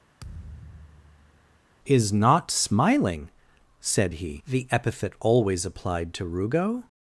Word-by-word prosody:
"Is 120 -7 +3
not 120 +12 +4
smiling," 115 - +2 0.5
said - - 0
he, 75 0 -11
"the 130 -1 -3
epithet 115 -4 -2
always 105 -6 +2
applied 85 -2 -6
to 95 - -7
rugo? 165 - -2
110 Hz, 95 wpm, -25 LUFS, 90-130 Hz, 0.5 s, not